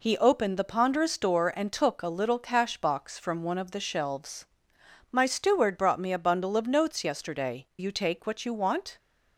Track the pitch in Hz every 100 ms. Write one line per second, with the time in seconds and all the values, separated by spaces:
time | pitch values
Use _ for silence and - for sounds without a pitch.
0 | 226 214 240 247 202 190 190 220 254 285
1 | 320 - 196 175 170 - 202 - 285 -
2 | 175 170 214 240 - 240 233 - 156 143
3 | - - - 165 165 180 185 202 - 170
4 | 143 139 - - - _ _ _ - -
5 | _ 247 262 - 381 392 214 175 190 147
6 | 185 180 175 180 190 214 226 285 320 -
7 | 165 139 - 143 131 123 - - 190 196
8 | 196 175 - 220 240 220 190 302 - -
9 | _ _ _